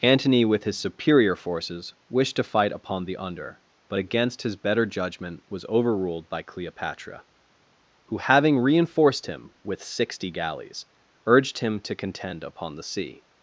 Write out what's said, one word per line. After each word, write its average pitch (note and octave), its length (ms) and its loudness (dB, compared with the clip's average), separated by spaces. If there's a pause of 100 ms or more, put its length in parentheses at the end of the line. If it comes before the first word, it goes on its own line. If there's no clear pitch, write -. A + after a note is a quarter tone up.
Antony B2+ 400 6
with G#2+ 200 2
his G2+ 160 -4
superior G#2+ 560 4
forces E2+ 580 -8 (160)
wished B2+ 280 0
to B2+ 60 -2
fight G#2 280 2
upon F#2+ 340 -6
the F2+ 120 -8
under, E2 420 -10 (280)
but G2+ 120 -2
against A#2 460 -2
his G#2+ 120 -4
better G#2+ 300 0
judgment F2+ 640 -8
was F#2 180 -10
overruled G2 640 0
by E2 120 -6
Cleopatra, F2 840 -12 (840)
who, G#2+ 120 -6
having C#3+ 400 4
reinforced D3+ 680 4
him C#2 280 -12 (120)
with G2 180 -6
sixty - 480 -4
galleys, D#2 540 -8 (420)
urged C3+ 320 6
him A2 220 -2
to - 140 -8
contend F2+ 500 -8
upon D2+ 320 -10
the D#2+ 60 -12
sea. D2 400 -8 (200)